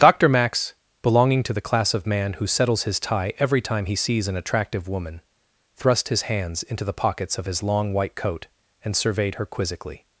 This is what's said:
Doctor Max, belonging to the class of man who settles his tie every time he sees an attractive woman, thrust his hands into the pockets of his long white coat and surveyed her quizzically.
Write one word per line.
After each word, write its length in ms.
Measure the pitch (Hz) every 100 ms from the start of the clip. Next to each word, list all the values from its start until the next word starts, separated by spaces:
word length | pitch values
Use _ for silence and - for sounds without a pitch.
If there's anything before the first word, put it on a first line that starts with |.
Doctor 260 | 147 - 160
Max, 460 | 131 120 - - _ _ _
belonging 400 | 120 117 127 131
to 100 | 120
the 80 | 104
class 320 | - 117 107
of 140 | 110 107
man 260 | 104 101
who 140 | 95 101
settles 380 | - 127 113
his 140 | - 95
tie 340 | - 107 90 -
every 240 | 135 131
time 240 | - 110
he 100 | 95
sees 320 | 104 - 117 98
an 80 |
attractive 520 | 92 - 113 101 101 90
woman, 340 | 95 85 82 _ _ _ _ _
thrust 340 | - 127 120 -
his 140 | 113
hands 400 | - 104 87 85
into 200 | - 107
the 160 | 98 -
pockets 380 | 107 - 92 -
of 80 |
his 160 | 95 87
long 320 | 101 104 104
white 220 | 98 98
coat 320 | - 104 82 - _ _ _
and 120 | 113
surveyed 400 | 101 117 101 101
her 100 | -
quizzically. 600 | 104 - 90 87 - 71 _ _